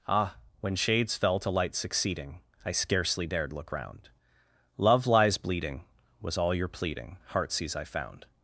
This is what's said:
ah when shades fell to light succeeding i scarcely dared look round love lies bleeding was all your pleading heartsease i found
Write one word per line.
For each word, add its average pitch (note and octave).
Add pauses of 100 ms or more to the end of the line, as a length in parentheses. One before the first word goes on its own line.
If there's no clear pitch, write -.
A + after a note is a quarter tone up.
ah G2 (240)
when G2
shades A2+
fell F#2+
to G2+
light F2+
succeeding D#2+ (240)
i F2+
scarcely F2+
dared D#2+
look C#2+
round B1+ (680)
love A#2+
lies G#2+
bleeding D#2 (360)
was F2
all F2
your F2+
pleading D2 (100)
heartsease E2
i D2+
found G#1+ (180)